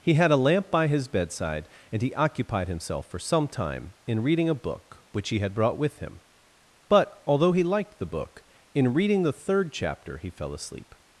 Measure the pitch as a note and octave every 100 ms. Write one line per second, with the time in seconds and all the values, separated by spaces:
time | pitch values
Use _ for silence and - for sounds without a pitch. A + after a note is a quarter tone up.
0 | - D#3 E3+ C#3+ C3 F#3 F#3+ E3 D#3+ D3
1 | B2 G2 E2+ - E2 D#2 D2+ - - A2
2 | B2 - D3+ - A#2+ G#2 F2+ E2 - D2
3 | - F2+ - E3 D3 - E2 C2 D2 -
4 | - A2 C3 E3 E3 C#3+ E2+ - _ -
5 | _ G#2+ - G#2+ G2 G2+ A2 - D3 -
6 | D#2+ - _ _ _ _ _ _ _ G#3
7 | - - - C#3+ F3 F3+ F3 G#3 - -
8 | E2+ D#2+ - - _ _ _ C#3+ B2+ C3+
9 | G3+ G3+ E3+ - - G3 F3 - F2 C#2
10 | - C#2+ F2+ - C#2+ D2 - - - -
11 | _ _